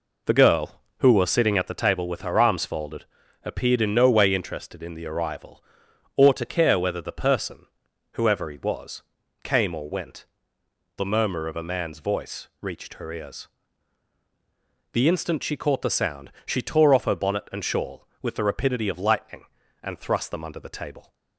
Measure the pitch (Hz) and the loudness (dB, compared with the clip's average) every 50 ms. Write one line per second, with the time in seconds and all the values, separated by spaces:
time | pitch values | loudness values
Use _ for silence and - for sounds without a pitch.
0 | _ _ _ _ _ - 120 123 135 110 85 80 76 - - _ _ _ _ _ | _ _ _ _ _ 2 6 6 8 6 6 4 -2 -6 -10 _ _ _ _ _
1 | - 131 113 98 92 - - 123 113 110 104 95 92 - 92 - - 107 98 87 | 6 6 6 6 4 2 2 2 2 2 2 2 0 -2 -6 -2 0 0 0 0
2 | 87 87 87 - - 92 87 107 120 113 98 85 - - - 78 78 73 78 73 | -2 -6 -6 -6 -6 0 2 4 4 4 2 0 -4 -6 -6 -6 -6 -6 -10 -12
3 | - _ _ _ _ _ _ _ _ 107 - - 123 123 123 113 110 104 104 117 | -14 _ _ _ _ _ _ _ _ -8 -6 -2 0 2 2 2 2 0 4 4
4 | 127 131 117 107 101 98 95 95 92 - 85 76 - - - 80 82 85 82 80 | 4 6 6 6 4 4 2 0 -2 -6 -8 -10 -10 -12 -14 -10 -10 -8 -8 -8
5 | 82 78 78 82 82 78 76 73 - - - - _ _ _ _ _ _ _ _ | -8 -4 -2 -2 -2 -2 -4 -8 -12 -18 -20 -20 _ _ _ _ _ _ _ _
6 | _ _ _ - 139 139 135 - 120 - - 165 165 139 110 92 90 92 85 87 | _ _ _ 6 6 6 6 4 -4 -4 0 2 2 4 4 2 2 0 -2 -2
7 | 82 - - - - 135 135 117 - - - - - _ _ _ _ _ _ _ | -8 -8 -8 -2 0 0 0 0 -2 -10 -12 -16 -20 _ _ _ _ _ _ _
8 | _ _ _ - 117 110 104 - 87 78 73 73 98 104 90 65 65 - - - | _ _ _ 0 2 2 2 0 -2 -8 -8 -4 -4 -4 -4 -4 -8 -14 -16 -16
9 | _ _ _ _ _ _ _ _ _ - 139 127 107 90 85 78 73 90 92 95 | _ _ _ _ _ _ _ _ _ 0 0 0 2 0 -2 -6 -6 -4 -6 -6
10 | 85 65 - - - _ _ _ _ _ _ _ _ _ _ _ _ _ _ - | -6 -8 -14 -20 -20 _ _ _ _ _ _ _ _ _ _ _ _ _ _ -6
11 | 98 95 104 110 110 101 90 82 80 80 78 82 82 85 92 90 87 80 - 76 | -2 0 0 0 0 0 -2 -2 -4 -4 -4 -6 -6 -4 -4 -4 -4 -6 -8 -6
12 | _ 104 104 87 69 - - - - _ _ _ - 95 87 - - - - - | _ -2 -2 -2 -4 -8 -14 -16 -16 _ _ _ -8 -8 -8 -8 -12 -16 -14 -12
13 | 85 80 82 82 78 71 67 - - _ _ _ _ _ _ _ _ _ _ _ | -10 -10 -8 -8 -10 -12 -14 -16 -18 _ _ _ _ _ _ _ _ _ _ _
14 | _ _ _ _ _ _ _ _ _ _ _ _ _ _ _ _ _ _ _ 117 | _ _ _ _ _ _ _ _ _ _ _ _ _ _ _ _ _ _ _ 2
15 | 127 151 185 170 - - 165 - - - 151 - - 147 139 - - 120 - - | 2 2 2 0 -2 -4 -4 -4 -2 -6 -6 -2 0 -2 -2 0 -2 -4 -2 -2
16 | 113 82 73 71 69 - _ - _ - - 131 - - - 156 156 147 139 123 | -2 -4 -4 -8 -16 -18 _ -18 _ -6 -6 -4 -4 0 4 4 6 6 6 4
17 | - 113 101 85 - 98 98 104 - - - 101 92 - - 101 73 67 69 - | 4 0 -2 0 0 -2 -2 -2 -6 -6 -8 -6 -6 -2 -2 -2 -2 -2 -8 -16
18 | _ _ _ _ - 120 - - 107 104 98 - - 135 127 117 110 101 85 87 | _ _ _ _ -8 -6 -4 0 -2 0 0 0 -2 -2 0 0 -2 -2 -2 0
19 | 95 107 110 101 - _ - - - _ _ _ _ _ _ _ - 95 92 - | 2 2 2 2 0 _ -18 -18 -18 _ _ _ _ _ _ _ -10 -10 -10 -8
20 | - - 113 95 - - - 82 80 80 80 82 76 - - - 85 73 73 - | -2 -2 -2 -2 0 -6 -8 -8 -8 -8 -10 -10 -12 -12 -10 -10 -10 -10 -10 -14
21 | _ _ _ _ _ _ _ | _ _ _ _ _ _ _